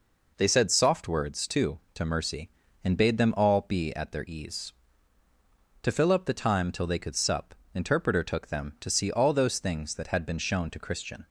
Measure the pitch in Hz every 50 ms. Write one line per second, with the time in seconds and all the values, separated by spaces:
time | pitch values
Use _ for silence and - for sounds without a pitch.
0 | _ _ _ _ _ _ _ - 98 98 - 131 113 87 - - 127 135 160 -
1 | - - 85 78 73 73 73 - - - - 147 120 76 73 - _ _ _ -
2 | 82 80 82 80 80 - - 73 78 - _ _ _ _ _ _ - 92 92 90
3 | 107 117 117 113 117 113 - 101 104 104 101 101 - _ 104 90 80 78 - -
4 | 76 - - 76 67 - 80 78 76 82 - - - - _ _ _ _ _ _
5 | _ _ _ _ _ _ _ _ _ _ _ _ _ _ _ - - 123 - -
6 | 151 175 190 180 185 - 127 - - 117 104 92 87 87 - - 90 85 87 85
7 | - 82 76 - - - 87 73 - _ - _ _ _ - 92 - - 143 165
8 | - - 95 87 80 - - 82 - - - 73 71 73 - _ - 92 - -
9 | 101 95 - 117 127 147 151 139 131 123 - - - 117 85 78 78 - - -
10 | 80 - - 90 80 80 85 80 - - 101 90 82 78 - - - - 85 -
11 | - - 110 - - _